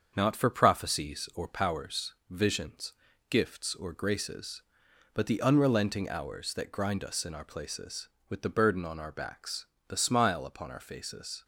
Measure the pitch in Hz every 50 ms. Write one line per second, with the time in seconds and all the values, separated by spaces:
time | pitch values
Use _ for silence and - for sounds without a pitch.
0 | _ _ _ 107 101 110 - - - 123 - - 127 104 90 - - - - -
1 | 76 73 73 - - - - - 85 - - - 98 90 80 73 - - - -
2 | - - _ _ _ _ 92 87 104 104 - - 82 76 - _ - - _ _
3 | _ _ _ _ _ _ - 117 90 - - - - - - - 92 87 82 -
4 | - 101 104 101 - - - - - - - - _ _ _ _ _ _ _ _
5 | _ _ _ - - - 117 - - 131 143 147 139 135 117 107 104 101 - 104
6 | 95 - - - 71 65 - - - - - - - - - - 101 101 101 95
7 | - - - - - 85 78 73 73 - - 78 73 - - - 50 - - -
8 | - _ _ _ _ _ 98 - - - - 113 110 110 90 92 87 80 80 78
9 | 78 78 76 - 67 - - _ - - - - - _ _ _ _ _ - -
10 | - - 123 120 117 104 87 78 65 71 _ - 85 69 64 - - - - -
11 | - - - - - - - - _